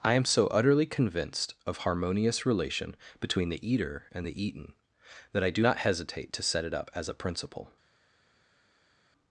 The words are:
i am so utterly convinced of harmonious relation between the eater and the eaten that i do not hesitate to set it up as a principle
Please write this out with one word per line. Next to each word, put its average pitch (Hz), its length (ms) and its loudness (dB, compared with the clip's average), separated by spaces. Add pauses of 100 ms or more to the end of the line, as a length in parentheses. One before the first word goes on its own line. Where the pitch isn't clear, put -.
i 110 100 6
am 127 120 4
so 107 220 4
utterly 139 380 4
convinced 90 680 -2 (120)
of 90 120 -4
harmonious 92 680 0
relation 90 500 -2 (240)
between 90 300 0
the 82 180 -6
eater 82 440 -2
and 87 160 -6
the 85 160 -6
eaten - 320 -6 (600)
that 95 100 2
i 92 60 4
do 107 140 2
not 117 180 6
hesitate 87 540 -2
to - 100 -8
set 82 220 0
it 80 100 -4
up 73 200 -6
as 80 140 -4
a - 60 -8
principle - 560 -8 (1600)